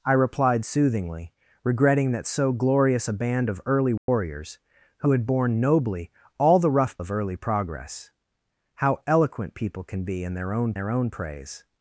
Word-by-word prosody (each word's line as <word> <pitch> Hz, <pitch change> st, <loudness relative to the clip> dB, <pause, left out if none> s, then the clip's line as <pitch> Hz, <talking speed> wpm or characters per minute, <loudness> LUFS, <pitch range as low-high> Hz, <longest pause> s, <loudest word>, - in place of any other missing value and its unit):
I 135 Hz, -, +3 dB
replied 130 Hz, -3 st, +2 dB
soothingly, 95 Hz, -, -1 dB, 0.3 s
regretting 135 Hz, +2 st, +3 dB
that 115 Hz, -, -4 dB
so 135 Hz, -3 st, 0 dB
glorious 130 Hz, -1 st, +2 dB
a -, -, -1 dB
band 120 Hz, +2 st, -1 dB
of 95 Hz, -3 st, -6 dB
early 135 Hz, -2 st, +2 dB
warriors, 95 Hz, -, -3 dB, 0.4 s
who 145 Hz, -, +3 dB
had 120 Hz, -4 st, +2 dB
borne 125 Hz, -3 st, +1 dB
nobly 115 Hz, -, +1 dB, 0.3 s
all 160 Hz, +7 st, +7 dB
the 165 Hz, -4 st, +3 dB
rough 135 Hz, -3 st, +1 dB
of 90 Hz, +2 st, -8 dB
early 100 Hz, -3 st, -3 dB
progress 100 Hz, -5 st, -5 dB, 0.6 s
(how 135 Hz, -1 st, 0 dB
eloquent 155 Hz, -1 st, +1 dB
people 100 Hz, -5 st, -7 dB
can 95 Hz, 0 st, -7 dB
be 90 Hz, -1 st, -5 dB
in 90 Hz, 0 st, -6 dB
their 90 Hz, +2 st, -5 dB
own 115 Hz, 0 st, -1 dB
their 95 Hz, +1 st, -5 dB
own 125 Hz, 0 st, -1 dB
praise!) 75 Hz, -9 st, -10 dB
120 Hz, 170 wpm, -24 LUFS, 95-135 Hz, 0.6 s, all